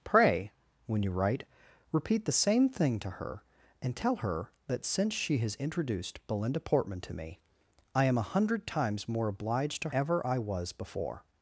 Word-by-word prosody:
Pray, - - +6 0.4
when 105 -2 0
you 100 - 0
write, 95 +2 +1 0.5
repeat 220 +8 +1
the - - +1
same 245 +6 +6
thing 145 - +1
to 100 0 -6
her, 90 - -9 0.4
and 125 -1 -3
tell 245 - +1
her - - -3 0.2
that - - -3
since 205 +2 +2
she 160 - +1
has 110 -2 -1
introduced 135 - -4
Belinda 110 +8 -1
Portman 100 - 0
to - - -10
me, 80 +2 -10 0.5
I 135 0 +5
am 130 -2 +4
a - - +2
hundred 205 - +1
times 110 - -1
more 115 -1 0
obliged 115 +8 -2
to 160 - -3
ever 140 +4 +1
I 125 0 +1
was 95 -6 -3
before. - - -7
125 Hz, 180 wpm, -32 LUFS, 105-165 Hz, 0.5 s, Pray